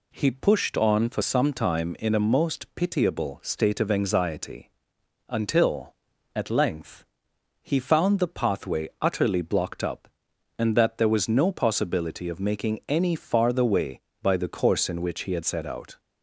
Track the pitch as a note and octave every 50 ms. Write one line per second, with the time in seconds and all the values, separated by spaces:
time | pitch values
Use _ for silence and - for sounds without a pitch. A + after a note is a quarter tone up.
0 | _ _ _ - - C3+ C3 - - G3+ G#3+ G3 - - - - A2+ G#2+ G#2 G#2+
1 | A#2 A#2 - - - - - B2 C3 D3 C#3 - A#2 F2+ E2 E2 E2 E2+ F2 -
2 | A2 A2 A2 G#2+ G#2 G#2+ A#2+ C#3 E3 D#3+ - - - _ _ - E3+ F3 - D3+
3 | A#2 F#2 D#2+ D#2+ D#2+ C#2 C#2 - - - - - A2+ G#2 G#2 - G#2+ G2 G#2 G2+
4 | G2+ F#2 G#2 F#2+ F2+ E2+ D#2 - - - A#1+ A#1+ - _ _ _ _ _ _ _
5 | _ _ _ _ _ - - A2 G#2+ - - E3 E3 G2 D2+ C#2 C2+ - _ _
6 | _ _ _ _ _ _ _ G#2+ G2+ - C#3+ C3 D3+ A#2 E2 D#2+ - - - -
7 | - _ _ _ _ _ _ _ _ _ _ _ _ - C#3 C3+ - - D#3 D#3
8 | F3 G3+ G3+ F3+ F#3 E3 _ - B2+ A2 G2 - - F#2+ E2+ D#2 D#2 D#2 _ _
9 | - E3+ - - D3 A2 F#2 F2+ E2+ E2 G#2 F#2+ F2+ - - - - D#2+ B1 -
10 | _ _ _ _ _ _ _ _ _ _ _ - A#2 A2+ G#2+ A#2 A2+ A2 _ -
11 | A2+ G#2+ A2 G#2+ G#2 - A2 B2+ D#3 G3 F#3 - - A2+ G#2+ - G#2+ F2 F#2 F2
12 | E2+ E2 D#2 - F2+ F2 E2+ E2 F#2+ G2+ G#2 - - A2 G#2+ - _ - C#3+ E3
13 | F#3 F3+ E3+ - - - - A#2 A2+ A#2+ B2 B2+ B2 A#2 G2+ F2+ D#2 C#2 B1+ -
14 | _ _ _ _ - G2 F#2+ F2 F2+ F2 - - - A#2 F#2+ E2+ - - F2 E2+
15 | F2 F2 E2+ - - G2+ F#2 E2+ E2 - - E2 D#2 D2+ B1+ B1 - - - _
16 | _ _ _ _